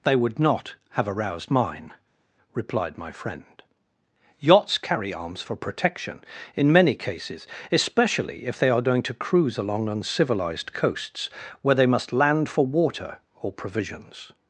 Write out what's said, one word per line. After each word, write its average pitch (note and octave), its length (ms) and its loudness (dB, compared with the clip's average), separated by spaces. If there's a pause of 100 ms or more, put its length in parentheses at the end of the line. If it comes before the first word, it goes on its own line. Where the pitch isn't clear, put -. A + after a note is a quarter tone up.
"They C#3 120 4
would A#2+ 240 0
not D3+ 360 0 (160)
have A#2 160 -2
aroused G2 440 -6
mine," A#2+ 420 -2 (600)
replied F#2 440 -4
my E2 140 -12
friend. E2 340 -10 (920)
"Yachts F3 380 6
carry G2+ 360 -4
arms E2+ 280 -10
for - 140 -8
protection - 680 -4 (320)
in C#3+ 180 4
many E3+ 220 8
cases, - 520 -8 (240)
especially - 760 0
if B2 120 -6
they C3+ 120 4
are A#2+ 120 4
going B2 220 2
to B2 100 -6
cruise D3 440 2
along G#2+ 320 -2
uncivilized G#2 840 -2
coasts - 560 -4 (320)
where C3+ 140 2
they B2+ 100 6
must B2 280 0
land C#3+ 360 2
for D3 160 0
water C3 540 -2 (220)
or G2+ 100 -6
provisions." - 800 -8 (180)